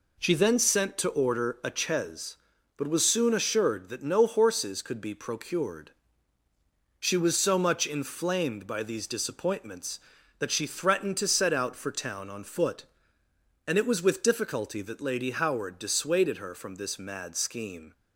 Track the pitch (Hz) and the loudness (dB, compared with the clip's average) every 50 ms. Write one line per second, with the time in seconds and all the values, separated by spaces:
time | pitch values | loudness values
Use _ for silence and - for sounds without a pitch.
0 | _ _ _ _ - - 175 147 190 220 240 240 - - - 202 196 196 - - | _ _ _ _ 2 2 4 4 6 4 4 4 4 4 2 2 0 0 -4 -2
1 | - 180 - 147 131 123 120 117 120 120 123 - - 127 - - - - 165 139 | -4 0 2 2 2 2 2 2 0 -2 -2 -4 -8 -6 -4 -4 -2 0 0 -2
2 | 98 82 82 80 - - - _ _ _ _ _ _ _ _ - 147 147 160 160 | -2 -4 -10 -10 -12 -12 -12 _ _ _ _ _ _ _ _ -6 -2 0 2 2
3 | - - - 226 233 233 226 202 - - - 220 202 143 110 92 92 92 120 131 | 4 4 4 4 4 4 4 2 2 2 2 4 4 4 2 0 -6 -12 -12 -6
4 | 143 143 175 214 233 220 220 220 220 226 214 - - 101 95 - - - 127 110 | -2 2 6 6 6 6 6 4 4 6 4 2 -4 -4 -6 -8 -6 -6 -6 -6
5 | 101 107 104 - - - 117 113 - - 170 175 143 101 82 80 78 - _ _ | -4 -8 -8 -6 -6 -6 -6 -6 -6 -4 -2 -2 -2 -2 -6 -10 -16 -18 _ _
6 | _ _ _ _ _ _ _ _ _ _ _ _ _ _ _ _ _ _ _ _ | _ _ _ _ _ _ _ _ _ _ _ _ _ _ _ _ _ _ _ _
7 | - - 185 180 165 170 165 - - 202 190 180 180 175 165 165 - - 147 147 | -2 0 2 4 4 2 2 2 4 4 4 4 4 4 4 2 0 -2 0 -4
8 | 131 - - - 165 180 185 185 170 135 107 104 98 101 113 107 113 107 113 110 | -4 -6 -6 -4 -2 0 0 2 0 0 -2 -6 -8 -6 -6 -4 -4 -4 -6 -6
9 | 101 - 123 107 - - 123 - - 175 196 185 - 107 95 90 - - - - | -6 -6 -4 -4 -4 -6 -6 -4 -2 -2 -2 -2 -6 -14 -14 -10 -10 -10 -10 -10
10 | _ - - _ _ _ _ _ 143 135 - - 156 - - - - 185 196 190 | _ -20 -20 _ _ _ _ _ -4 -2 0 -2 -2 -4 -6 0 2 2 2 2
11 | - 196 190 - 208 185 - - 196 175 156 135 127 120 - - - 139 - - | 0 -4 -2 -2 0 0 2 2 4 2 2 2 0 -2 -4 -6 -8 -6 -6 -4
12 | - 127 101 98 98 98 98 101 101 - - - 170 127 95 - - _ _ _ | -6 -6 -8 -8 -10 -10 -10 -12 -12 -10 0 0 0 0 0 -6 -16 _ _ _
13 | _ _ _ _ _ _ _ _ _ _ _ _ _ - 165 202 220 247 233 170 | _ _ _ _ _ _ _ _ _ _ _ _ _ 0 0 2 2 2 0 4
14 | 170 190 180 - - 226 226 - 214 - - 120 104 - - 107 98 101 113 - | 4 2 2 6 2 2 4 2 -2 -4 -2 -4 -4 -4 -6 -8 -6 -8 -8 -4
15 | 143 139 127 123 127 127 - - 165 156 135 117 101 92 92 92 104 101 - - | -4 -2 -2 0 -2 -2 -2 0 0 0 0 0 -2 -6 -8 -8 -4 -2 -2 -2
16 | - 139 165 185 185 151 113 95 104 90 87 - - 104 95 92 101 95 - - | 0 2 4 4 4 2 2 -4 -8 -12 -12 -10 -12 -12 -8 -8 -6 -8 -6 -8
17 | 95 98 98 95 90 87 82 - - - - 123 113 101 90 82 78 78 _ _ | -8 -8 -8 -8 -8 -6 -4 -4 -4 -4 -4 -6 -8 -8 -10 -12 -16 -18 _ _
18 | _ _ _ | _ _ _